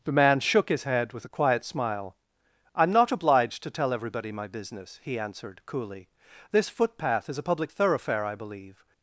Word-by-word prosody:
The 150 - -4
man 140 -1 +6
shook 210 - +3
his 150 - 0
head 125 -3 -1
with 120 - -11
a - - -15
quiet 120 -2 +2
smile. 105 -6 -5 0.6
"I'm 165 +2 +4
not 235 +3 +6
obliged 135 -8 +3
to - - -8
tell 135 -5 -1
everybody 115 -2 -6
my 105 0 -8
business," 100 -2 -12
he 125 -5 -5
answered, 100 -3 -9
coolly; 100 -9 -8 0.4
"this 215 -1 +3
footpath 230 -7 -1
is 145 - -6
a 145 - -5
public 170 -3 -2
thoroughfare, 170 - 0
I 105 0 -5
believe?" 100 -3 -14
120 Hz, 185 wpm, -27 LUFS, 105-155 Hz, 0.6 s, man